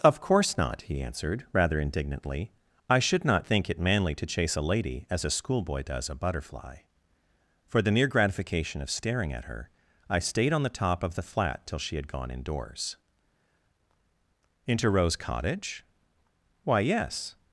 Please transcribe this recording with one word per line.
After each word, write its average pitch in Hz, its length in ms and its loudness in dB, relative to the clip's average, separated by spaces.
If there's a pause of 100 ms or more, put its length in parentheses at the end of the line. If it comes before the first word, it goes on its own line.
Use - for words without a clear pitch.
"Of 151 160 8
course - 380 4
not," - 260 -2
he 69 180 -4
answered, 76 520 -6
rather 82 260 4
indignantly. 71 720 -4 (380)
"I 127 80 6
should 175 260 2
not 107 240 2
think 101 240 2
it 82 120 -4
manly 92 340 2
to - 100 -6
chase 82 300 -2
a 78 60 0
lady 80 480 -2
as 87 160 -2
a 73 60 0
schoolboy 78 520 -2
does 64 260 -6
a 73 60 -8
butterfly, 69 680 -8 (840)
for 117 140 4
the 101 100 4
mere 123 160 6
gratification 101 760 2
of 69 80 -6
staring 110 440 -2
at 60 120 -8
her. 57 260 -12 (380)
I 90 100 2
stayed 120 340 2
on 151 100 0
the 131 60 0
top 90 340 0
of 85 120 -4
the 90 80 -4
Flat - 440 -2
till - 120 -6
she - 180 -6
had 69 100 -6
gone 64 240 -6
indoors." 64 640 -6 (1700)
"Into 117 220 2
Rose 90 280 4
Cottage?" 85 680 -4 (760)
"Why 139 160 2
yes." 143 560 -2 (180)